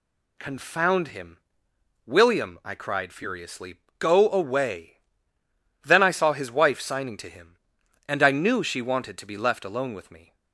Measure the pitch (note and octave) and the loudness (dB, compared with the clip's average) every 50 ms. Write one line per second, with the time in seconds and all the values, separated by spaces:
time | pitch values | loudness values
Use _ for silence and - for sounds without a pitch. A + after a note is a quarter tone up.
0 | _ _ _ _ _ _ _ _ - D3 C#3 A#2+ - - - E3 E3 F3+ F#3+ F#3 | _ _ _ _ _ _ _ _ -12 -12 -12 -12 -12 -10 -4 0 2 2 2 2
1 | E3+ B2+ G2+ G2 F2+ E2+ E2 _ _ _ _ _ _ _ _ _ _ _ _ _ | 0 -4 -10 -14 -16 -16 -20 _ _ _ _ _ _ _ _ _ _ _ _ _
2 | _ A2+ B2 F3+ A#3 B3 A3+ D#3 A2+ F#2 F2 - _ G2+ G2 - - - G2+ F#2+ | _ 0 6 6 6 6 4 0 -4 -6 -10 -16 _ -14 -12 -10 -6 -4 -4 -4
3 | F#2+ F2+ - - - G2+ F#2 F2 F2 - - - F#2 F#2 F2 _ _ _ _ _ | -4 -6 -12 -12 -10 -10 -10 -10 -12 -14 -14 -12 -14 -14 -14 _ _ _ _ _
4 | - E3 E3+ F#3+ G#3 G#3 G3 G3 E3+ B2+ B2 C#3 C#3 A#2+ F#2+ E2+ D#2+ - _ _ | 2 4 6 6 6 6 4 0 -2 0 0 0 0 -2 -4 -8 -12 -18 _ _
5 | _ _ _ _ _ _ _ _ _ _ _ _ _ _ _ _ _ C#3 E3 F#3+ | _ _ _ _ _ _ _ _ _ _ _ _ _ _ _ _ _ 4 4 6
6 | G3 F#3 E3 - E3 D#3 D3 C3+ C#3+ A#2+ A#2 C#3+ D#3+ D3+ B2 - - - C3+ C3+ | 6 4 2 2 0 0 2 0 -6 -4 2 2 4 4 2 -2 -6 -6 -6 -6
7 | C3+ B2+ G#2+ - - F2+ E2+ F#2 E2+ E2+ F2+ _ _ _ _ _ _ _ _ _ | -6 -8 -10 -12 -14 -16 -16 -18 -20 -20 _ _ _ _ _ _ _ _ _ _
8 | _ - C#3+ C#3 C#3+ C#3 C#3 C#3 E3 A3 C4 A3+ D#3+ - - C3 A#2 B2 C3 B2+ | _ -6 2 4 4 4 4 4 2 2 2 0 -2 -2 -4 -4 -2 -2 -2 -2
9 | A#2 - F#2+ - - G2+ G#2 G2+ A2+ B2 A#2 - - G2 G2+ B2 C3+ C3 G#2+ F#2 | -2 -6 -14 -14 -14 -12 -8 -2 -2 -2 -2 -2 -8 -8 -6 -6 -6 -6 -8 -12
10 | - _ - D#2+ E2+ _ _ _ _ _ | -14 _ -20 -20 -20 _ _ _ _ _